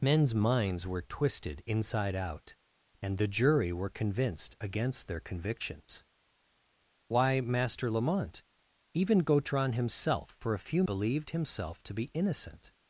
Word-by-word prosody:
Men's 145 Hz, -2 st, +5 dB
minds 105 Hz, -5 st, +2 dB
were 90 Hz, -1 st, -4 dB
twisted 130 Hz, -, -1 dB
inside 110 Hz, -3 st, +1 dB
out, 90 Hz, -5 st, -6 dB, 0.5 s
and 100 Hz, 0 st, -3 dB
the 105 Hz, -, +3 dB
jury 120 Hz, -, +4 dB
were 90 Hz, +3 st, -3 dB
convinced 110 Hz, +4 st, -2 dB
against 110 Hz, +5 st, -2 dB
their 85 Hz, -3 st, -5 dB
convictions. 95 Hz, +7 st, -6 dB, 1.0 s
Why, 130 Hz, +3 st, +4 dB
Master 125 Hz, -1 st, 0 dB
Lamont, 155 Hz, -, -1 dB, 0.5 s
even 190 Hz, +4 st, +5 dB
Gautran 140 Hz, -4 st, +3 dB
himself 120 Hz, 0 st, +1 dB
for 110 Hz, -1 st, -1 dB
a -, -, -7 dB
few 165 Hz, -, +1 dB
believed 125 Hz, -, -1 dB
himself 150 Hz, -, -2 dB
to 100 Hz, -, -7 dB
be 115 Hz, +4 st, -4 dB
innocent!" 170 Hz, 0 st, -2 dB
115 Hz, 130 wpm, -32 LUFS, 100-140 Hz, 1.0 s, Men's